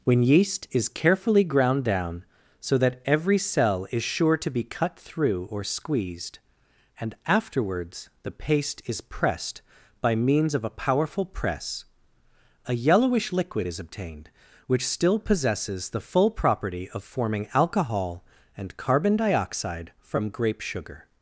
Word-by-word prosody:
When 125 -1 +5
yeast 180 +10 +4
is 125 -3 +1
carefully 190 +5 +4
ground 135 -5 +2
down, 90 -6 -2 0.3
so 135 - 0
that 125 0 +1
every 160 +8 +3
cell 115 - +1
is 115 -2 -1
sure 160 +5 +3
to 160 - -4
be 120 -3 -2
cut 165 +9 -4
through 100 - -2
or 105 -1 -5
squeezed, 95 - -4 0.6
and 110 -1 -6
afterwards 110 - -1
the - - -7
paste 150 -1 -1
is - - -4
pressed - - -3 0.4
by 115 -1 +2
means 145 +6 +2
of 120 -5 -1
a 110 - -4
powerful 150 - 0
press, 190 - -5 0.8
a 125 - -3
yellowish 205 - +4
liquid 180 - -2
is 85 -1 -5
obtained 80 -3 -12 0.4
which 130 0 +1
still 180 +5 +3
possesses 110 - -1
the - - -4
full 190 +4 +3
property 95 - -1
of 100 - -7
forming 110 -3 -3
alcohol 115 - 0 0.3
and 95 -3 -10
carbon 145 +11 +3
dioxide 95 - -1
from 105 - -3
grape 110 0 -2
sugar. - - -8
130 Hz, 140 wpm, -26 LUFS, 100-170 Hz, 0.8 s, When